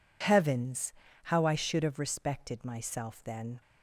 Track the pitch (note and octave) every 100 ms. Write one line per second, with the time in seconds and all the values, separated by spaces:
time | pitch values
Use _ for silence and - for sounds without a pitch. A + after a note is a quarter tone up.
0 | _ _ - G#3 D3+ B2+ B2+ B2+ - -
1 | - - - E3+ D#3+ D#3 - E3 D3+ C#3
2 | C#3+ - D3 C3+ - A#2 B2+ A#2 - -
3 | A2+ - - A2 A2+ B2 _ _